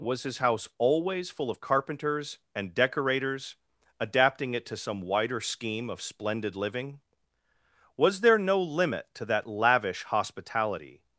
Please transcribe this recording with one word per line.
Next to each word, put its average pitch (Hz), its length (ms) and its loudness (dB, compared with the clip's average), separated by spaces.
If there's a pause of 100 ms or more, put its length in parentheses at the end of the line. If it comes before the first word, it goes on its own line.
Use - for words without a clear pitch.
Was 123 220 -4
his 131 160 -8
house 117 280 2 (120)
always 170 500 2
full 131 220 -4
of 101 100 -6
carpenters 147 800 -2 (180)
and 98 180 -6
decorators, 131 800 0 (440)
adapting 127 540 2
it 117 140 -4
to 110 100 -8
some 101 240 -6
wider 107 400 0
scheme 113 480 -6
of 85 100 -8
splendid 107 560 -4
living? 123 460 -6 (960)
Was 190 240 4
there 226 160 8
no 190 240 2
limit 151 520 0
to 113 120 -10
that 107 200 0
lavish 110 580 2
hospitality 95 1000 -4 (160)